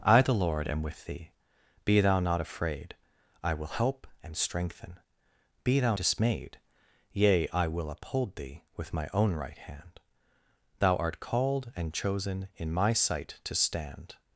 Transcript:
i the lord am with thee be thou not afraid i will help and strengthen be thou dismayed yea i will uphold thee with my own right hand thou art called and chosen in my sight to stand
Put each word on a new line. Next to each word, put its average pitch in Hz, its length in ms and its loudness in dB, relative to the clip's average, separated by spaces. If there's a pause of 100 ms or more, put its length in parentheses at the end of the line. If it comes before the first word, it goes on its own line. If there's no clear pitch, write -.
i 120 200 8
the 131 100 2
lord 80 340 2
am 78 140 0
with 78 240 -6
thee 80 240 -8 (560)
be 104 160 6
thou 98 180 6
not 87 220 2
afraid 80 540 -4 (480)
i 85 100 0
will 76 240 -4
help 127 300 -2 (160)
and 80 120 -10
strengthen 87 640 -4 (640)
be 135 160 2
thou 113 160 2
dismayed 95 640 -2 (560)
yea 98 400 4
i 87 140 2
will 80 220 -4
uphold 120 460 -4
thee 69 300 -10 (100)
with - 160 -6
my 78 220 -2
own 101 200 4
right 71 220 -6
hand - 440 -16 (800)
thou 92 180 4
art 82 240 -2
called 131 520 -2
and 82 200 -4
chosen 98 640 -4
in 80 120 -4
my 92 220 2
sight - 520 -2
to - 120 -8
stand 76 600 -4 (200)